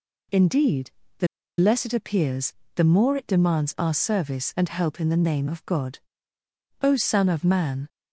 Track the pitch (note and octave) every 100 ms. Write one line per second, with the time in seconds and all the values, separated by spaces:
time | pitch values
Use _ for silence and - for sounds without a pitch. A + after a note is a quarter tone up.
0 | _ _ _ G3 F3+ C4 D4 C#3 B2+ -
1 | - _ F3+ _ _ - F#3 A#3+ A3+ A#3+
2 | - G#3 C#3+ C3 - - - - D#3+ F3
3 | B3 C#4 - F3+ F3 D#3+ D3 - E3 D#3
4 | - G#3 C#3+ C3 - - F3+ F3 E3+ -
5 | D#3+ E3 E3 D3 C#3 E3 - D#3+ C3 -
6 | _ _ _ _ _ _ _ _ C#4 C#4
7 | - G#3 F#3+ D#3+ F3 F#3 D3+ C3+ C#3+ _
8 | _